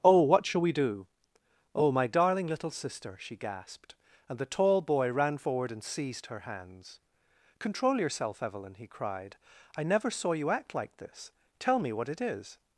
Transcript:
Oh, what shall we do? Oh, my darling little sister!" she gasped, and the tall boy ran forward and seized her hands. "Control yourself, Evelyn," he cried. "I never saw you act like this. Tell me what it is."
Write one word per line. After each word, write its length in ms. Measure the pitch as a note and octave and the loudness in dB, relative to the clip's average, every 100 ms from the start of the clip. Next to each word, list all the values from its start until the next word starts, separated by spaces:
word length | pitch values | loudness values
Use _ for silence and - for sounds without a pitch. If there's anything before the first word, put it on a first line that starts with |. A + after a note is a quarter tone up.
Oh, 180 | F#3 F#3 | 10 8
what 240 | C#3+ F#3+ | 8 4
shall 160 | - F3+ | 4 0
we 100 | E3+ | 0
do? 360 | D3 C3 G2+ F#2+ _ _ _ _ _ _ | 2 0 -2 -10 _ _ _ _ _ _
Oh, 160 | - D3+ | 2 4
my 160 | C3 B2+ | 4 2
darling 400 | E3+ F3+ F#3+ E3+ | 4 4 2 -4
little 240 | D#3+ E3 | -6 -6
sister!" 460 | - C3+ - A2 F#2+ | -8 -10 -10 -14 -14
she 160 | - | -14
gasped, 600 | G#2+ A2 G2 F#2 - - - _ _ _ | -10 -8 -8 -14 -20 -20 -20 _ _ _
and 120 | B2+ | -8
the 60 | |
tall 360 | C#3 - G3 F#3+ | -6 2 4 4
boy 300 | D#3 C#3+ B2+ | 2 2 2
ran 260 | B2 D3 | 2 0
forward 360 | D3 D3+ B2+ B2+ | 0 -2 -2 -4
and 120 | A2 | -8
seized 440 | - - C#3 A#2 - | -8 -6 -6 -8 -12
her 140 | G#2+ | -12
hands. 600 | A#2+ G2+ F#2 F#2 F#2 - _ _ _ _ _ _ | -10 -12 -12 -18 -20 -20 _ _ _ _ _ _
"Control 400 | G#3+ G3 B3+ C4+ | -8 0 2 2
yourself, 440 | D#3 - A#2 - | 0 -2 -6 -4
Evelyn," 320 | A2+ G2 G2 | -8 -6 -12
he 120 | F#2+ A2 | -14 -18
cried. 500 | - G#2+ F#2+ G2 - _ - - - | -8 -6 -6 -10 -16 _ -20 -14 -8
"I 60 | |
never 280 | D#3 G#3 B3 | 0 0 0
saw 220 | - F3+ | -4 -2
you 180 | D#3+ D3 | 0 0
act 240 | A3+ - | -2 -4
like 220 | C#3 G#2+ _ | -6 -6 _
this. 360 | - - - _ _ _ | -18 -16 -20 _ _ _
Tell 200 | - B3+ | 0 2
me 140 | C#3+ | 0
what 160 | G#2+ B2 | -2 -4
it 120 | D#3 | -4
is." 380 | B3 G#2+ G#2 - _ | -6 -6 -10 -20 _